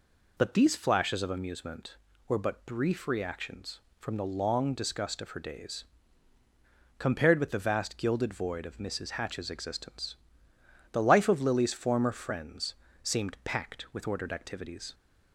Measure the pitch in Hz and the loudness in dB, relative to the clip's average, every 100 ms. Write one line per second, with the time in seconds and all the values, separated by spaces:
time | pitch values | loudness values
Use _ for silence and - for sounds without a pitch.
0 | _ _ _ _ 123 - 294 - - 101 | _ _ _ _ 2 6 6 4 4 4
1 | - 98 95 92 92 85 82 80 - - | 4 0 -2 -2 -4 -6 -8 -12 -14 -20
2 | _ _ - 117 101 - - 120 156 180 | _ _ -2 0 0 -4 -8 0 0 0
3 | - 117 90 - - 87 - - _ _ | -2 -2 -2 -6 -10 -10 -12 -14 _ _
4 | - 107 98 95 101 120 139 127 107 - | -6 -4 -2 2 2 4 2 0 -4 -4
5 | 101 - 101 87 80 71 90 - - - | -4 -6 -8 -8 -8 -10 -12 -12 -14 -20
6 | _ _ _ _ _ _ _ _ _ _ | _ _ _ _ _ _ _ _ _ _
7 | 135 123 156 165 143 110 107 107 98 - | 0 4 6 6 2 0 2 0 0 -2
8 | 117 117 120 101 92 85 85 - 101 - | 0 2 -2 -2 -4 -4 -8 -8 -6 -6
9 | 92 - 113 - 87 85 85 - - - | -6 -6 -6 -6 -8 -8 -8 -8 -12 -10
10 | - - _ - _ _ - - - 117 | -12 -12 _ -20 _ _ -20 -20 -4 2
11 | 113 190 202 165 135 127 120 - 123 120 | 8 8 8 4 4 4 2 0 0 2
12 | 120 - - 95 76 - - - - - | 2 0 -6 -6 -8 -8 -10 -10 -20 -10
13 | - 120 98 - - 117 - - - - | -2 -2 -2 -6 -4 -4 -4 -12 -10 -8
14 | - 98 90 85 - 92 87 85 - - | -4 -4 -4 -6 -8 -10 -10 -10 -12 -16
15 | _ _ _ | _ _ _